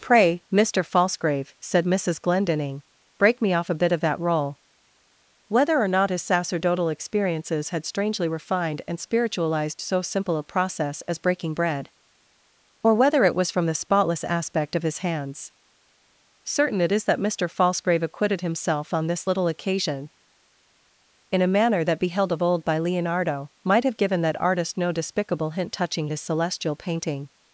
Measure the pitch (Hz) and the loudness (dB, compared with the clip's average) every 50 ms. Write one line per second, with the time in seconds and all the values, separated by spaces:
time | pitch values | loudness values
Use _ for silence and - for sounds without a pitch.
0 | - - 240 233 196 170 170 180 _ _ 190 196 220 - - 190 170 - - 185 | 4 6 6 6 6 6 4 0 _ _ 2 2 2 4 0 -2 -2 2 2 2
1 | 180 190 - - - 156 143 139 135 - _ _ - - - 175 170 180 180 190 | 2 2 0 0 0 0 0 0 -4 -6 _ _ -6 0 2 2 4 4 0 2
2 | - 185 165 - - 180 175 190 202 175 156 151 147 139 135 139 _ _ _ _ | 0 -2 -2 0 0 0 0 2 2 0 0 -2 -2 -4 -8 -10 _ _ _ _
3 | _ _ _ _ 202 220 240 - 226 196 180 170 175 - 170 156 175 175 180 156 | _ _ _ _ 4 4 4 4 0 0 0 0 0 -2 0 0 2 2 2 2
4 | 170 156 147 - 170 175 170 160 143 139 143 _ _ _ _ _ _ _ _ _ | 0 -2 -2 0 0 0 0 0 0 -2 -6 _ _ _ _ _ _ _ _ _
5 | _ _ _ _ _ _ _ _ _ _ 202 240 285 320 320 285 220 190 185 190 | _ _ _ _ _ _ _ _ _ _ 2 2 2 4 2 2 2 2 2 2
6 | 196 190 185 175 - - 190 175 175 - 185 165 165 175 175 175 175 160 156 - | 2 2 0 -2 0 0 0 0 0 -2 -4 0 0 0 2 2 0 -2 -2 -4
7 | - - - 208 202 185 165 160 - - 165 151 151 - - 160 - - - 202 | -8 -4 -2 0 0 0 -2 -2 -4 -4 -4 -4 -2 -4 -6 -6 -6 -4 -4 -2
8 | 202 214 214 - 175 160 160 160 - - 190 180 175 160 156 147 - - 170 165 | -2 -2 -2 -2 -2 -2 -2 -6 -4 -4 -2 -2 -2 -2 -4 -6 -6 -6 -8 -8
9 | - _ 226 226 240 220 - 190 165 160 160 156 151 156 - - - - 190 185 | -4 _ 0 0 0 0 -2 -2 0 0 0 0 -2 -4 -6 -8 -4 -2 -2 -2
10 | 180 - - 190 196 - 165 156 151 - - 190 185 185 - - 151 143 143 - | -2 -2 -4 -2 -2 0 -2 -2 -4 -2 -2 -2 -2 -2 -2 -4 -4 -4 -4 -6
11 | - - 170 - - 180 180 - - 160 156 160 170 170 151 139 - - _ _ | -6 -6 -6 -2 0 -2 -2 0 -4 -6 -2 -2 -2 -2 -2 -4 -6 -10 _ _
12 | _ _ _ _ _ _ _ _ _ _ _ _ _ _ _ _ - 226 220 214 | _ _ _ _ _ _ _ _ _ _ _ _ _ _ _ _ 2 2 6 6
13 | 254 285 302 285 220 175 - 175 185 - - 185 170 165 156 - - _ 196 202 | 4 4 6 6 4 4 4 2 0 0 0 0 0 0 0 -2 0 _ 2 4
14 | 190 165 170 - - - 175 170 165 - - 165 151 - - 170 165 160 151 - | 4 2 0 -2 -2 -2 -2 -2 -2 -2 -2 -2 -2 0 -2 -2 -2 -2 -4 -2
15 | - 175 165 151 139 139 139 - - - _ _ _ _ _ _ _ _ _ _ | -2 -2 -2 -2 -4 -6 -8 -10 -10 -12 _ _ _ _ _ _ _ _ _ _
16 | _ _ _ _ _ _ _ _ _ - - - 294 294 214 190 175 165 196 214 | _ _ _ _ _ _ _ _ _ -4 0 0 0 0 2 0 2 2 2 0
17 | - - 170 - 190 214 - - 190 165 - - 185 180 180 - - 185 170 165 | 2 0 0 0 0 -2 -2 -2 -4 -4 0 2 2 2 2 0 0 0 2 2
18 | 165 160 - - 214 202 202 175 180 170 165 - - - 156 147 151 - - 160 | 0 -4 -2 -2 0 0 0 -2 -2 -4 -4 -4 -2 -2 -2 -2 -2 -2 -2 -2
19 | 160 160 175 170 - 196 185 190 180 170 165 - - 196 190 196 - 160 143 135 | 0 -2 -2 -2 -2 -2 0 0 0 -2 -2 -2 -4 -2 -2 -2 -2 -4 -6 -6
20 | 139 151 _ _ _ _ _ _ _ _ _ _ _ _ _ _ _ _ _ _ | -8 -14 _ _ _ _ _ _ _ _ _ _ _ _ _ _ _ _ _ _
21 | _ _ _ _ _ _ - 180 180 180 190 202 220 240 220 175 160 175 165 - | _ _ _ _ _ _ 0 2 2 4 4 4 4 4 2 2 2 0 0 0
22 | 180 180 170 202 196 180 175 156 175 175 180 170 - 165 156 160 165 175 180 180 | 0 -2 0 0 0 0 0 0 2 0 0 0 0 -2 -2 0 0 -2 -2 -2
23 | 170 170 170 180 180 160 147 139 139 - _ _ _ 190 196 233 247 269 226 - | -2 -2 -2 -2 -2 -2 -2 -4 -8 -12 _ _ _ 2 2 2 2 0 0 0
24 | 202 185 196 175 165 160 156 - - 180 185 175 165 - - 180 175 175 165 165 | 0 0 2 0 0 0 0 0 0 0 0 0 -2 -4 -2 -2 -2 -2 -2 -2
25 | 156 - _ 214 208 - 180 156 160 156 156 190 180 - - - 185 170 - 175 | -4 -4 _ -4 -2 -2 -4 -4 -4 -4 -4 -6 -6 -6 -4 -4 -4 -4 -2 -6
26 | 151 147 151 147 - - 160 160 165 180 - - - 160 147 - - 180 165 165 | -4 -4 -4 -6 -4 -4 -2 -2 -2 -2 -4 -4 -4 -6 -6 -4 -6 -6 -6 -4
27 | - 165 147 139 139 135 _ _ _ _ | -4 -4 -6 -6 -10 -14 _ _ _ _